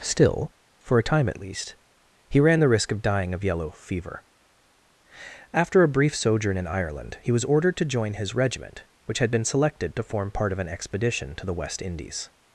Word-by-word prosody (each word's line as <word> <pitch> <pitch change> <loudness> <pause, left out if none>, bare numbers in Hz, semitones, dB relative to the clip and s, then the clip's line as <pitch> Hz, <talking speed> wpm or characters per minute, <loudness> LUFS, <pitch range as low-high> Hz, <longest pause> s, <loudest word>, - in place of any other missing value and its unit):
Still, - - +3 0.3
for 125 - +2
a 115 - +5
time 150 -1 +2
at - - -8
least, 95 0 -8 0.5
he 140 - +4
ran 160 +2 +7
the 150 -4 +6
risk 110 -3 +3
of 105 -1 -3
dying 100 -4 0
of 90 +3 -6
yellow 85 -5 -2
fever. 90 -3 -9 1.3
After 170 +3 +5
a 165 - +6
brief 140 +2 +3
sojourn 110 -3 +1
in 90 -1 -4
Ireland 80 -8 -5
he - - -1
was 120 -1 +2
ordered 155 +6 +3
to 150 -7 -1
join 110 -4 -1
his 105 +1 -6
regiment, 130 -2 -2 0.2
which - - -3
had 120 0 +1
been 115 -1 +1
selected 150 +4 0
to 115 - -3
form 100 -3 -4
part 105 -1 -2
of 95 - -5
an 95 - -4
expedition 100 +7 -3
to - - -11
the - - -2
West - - -6
Indies. 85 -3 -8
110 Hz, 200 wpm, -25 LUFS, 95-140 Hz, 1.3 s, ran